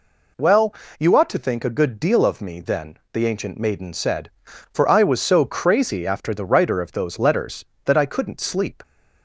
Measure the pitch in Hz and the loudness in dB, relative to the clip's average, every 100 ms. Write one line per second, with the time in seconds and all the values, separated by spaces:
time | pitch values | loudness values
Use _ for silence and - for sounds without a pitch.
0 | _ _ _ - 151 208 220 - - - | _ _ _ -2 4 4 2 -4 -20 -2
1 | 160 226 320 - - 117 123 120 147 107 | 2 4 2 -2 -4 -2 -4 0 -2 0
2 | 175 226 113 90 98 85 85 92 78 78 | 0 2 2 0 -10 -8 -6 -6 -6 -18
3 | _ 113 117 107 101 98 110 95 92 82 | _ -2 -2 -2 -8 -4 -4 -4 -8 -6
4 | - 82 80 _ - - - - 143 190 | -4 -4 -8 _ -20 -20 -10 0 2 4
5 | 196 123 - 180 139 - 170 233 262 95 | 4 0 2 2 2 0 2 2 0 -4
6 | 87 98 - 101 95 135 165 95 87 107 | -4 -4 -4 -6 2 2 2 -2 -2 -4
7 | 90 - 131 117 62 - - _ - 139 | -6 0 0 0 -6 -12 -18 _ 0 0
8 | 143 - 196 - - 185 180 - - _ | 0 -4 -6 -8 -6 -4 -4 -8 -20 _
9 | _ _ | _ _